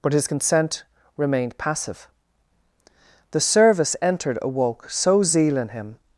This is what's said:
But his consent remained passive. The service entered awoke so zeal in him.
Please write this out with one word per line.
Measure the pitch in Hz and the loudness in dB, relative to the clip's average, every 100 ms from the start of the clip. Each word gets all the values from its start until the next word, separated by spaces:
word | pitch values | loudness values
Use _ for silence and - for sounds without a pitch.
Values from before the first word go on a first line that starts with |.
But | 147 | 2
his | 147 | 0
consent | - 143 - 160 160 - - _ _ - | 0 -4 0 0 0 -6 -14 _ _ -4
remained | 143 135 123 - | -2 0 -2 -6
passive. | 156 156 - 90 - _ _ _ _ _ _ _ _ _ _ _ _ | -6 -6 -8 -12 -18 _ _ _ _ _ _ _ _ _ _ _ _
The | 156 | -4
service | - 214 226 190 147 - | 2 6 6 4 -2 0
entered | 175 180 147 117 | -2 -2 -4 -4
awoke | 135 131 123 117 - | -4 -2 -2 -2 -10
so | - 180 196 | -2 2 2
zeal | 185 160 156 139 | 4 2 2 0
in | 113 | -4
him. | 117 104 113 _ | -8 -14 -16 _